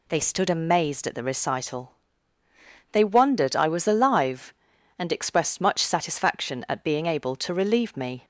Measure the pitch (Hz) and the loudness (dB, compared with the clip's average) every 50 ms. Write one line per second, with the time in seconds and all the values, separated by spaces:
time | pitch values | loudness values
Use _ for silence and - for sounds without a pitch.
0 | _ _ 170 151 - - - - 185 180 175 165 160 165 175 175 165 147 139 - | _ _ -2 -2 -2 -2 -2 0 0 0 0 0 2 4 4 4 4 0 -4 -4
1 | - - - - 120 131 135 - - 147 131 131 127 - 131 123 127 - _ _ | -6 -8 -6 -4 -4 -4 -4 -2 -2 -2 -2 -4 -4 -6 -8 -10 -10 -12 _ _
2 | _ _ _ _ _ _ _ _ _ _ _ _ - - - - _ _ - 208 | _ _ _ _ _ _ _ _ _ _ _ _ -20 -20 -20 -20 _ _ 2 2
3 | 214 202 196 240 262 285 269 196 139 135 - - 151 160 160 175 - 214 214 220 | 2 6 6 4 6 6 4 2 0 0 2 0 0 2 0 0 0 2 2 4
4 | 247 277 254 175 139 131 131 127 - - _ _ _ _ _ _ _ _ _ - | 4 4 4 2 2 0 -4 -8 -14 -20 _ _ _ _ _ _ _ _ _ -8
5 | 180 165 165 - - - - 175 160 - - - 175 202 - - - - - 165 | -4 -4 -4 -4 -4 0 0 0 0 0 -4 0 0 0 0 0 -2 0 0 -2
6 | - - - - - 170 - - - - 135 123 - - - - _ 165 151 151 | -2 -4 -4 0 0 -2 -2 -2 -8 -6 -6 -8 -4 -6 -6 -4 _ -2 -2 0
7 | 160 170 160 147 - 131 131 - - - 175 180 190 208 226 240 233 208 - 139 | 0 -2 -2 -2 -2 -4 -6 -4 -6 -4 -2 0 2 2 2 0 0 -2 -6 -8
8 | 131 127 127 127 _ | -6 -6 -8 -10 _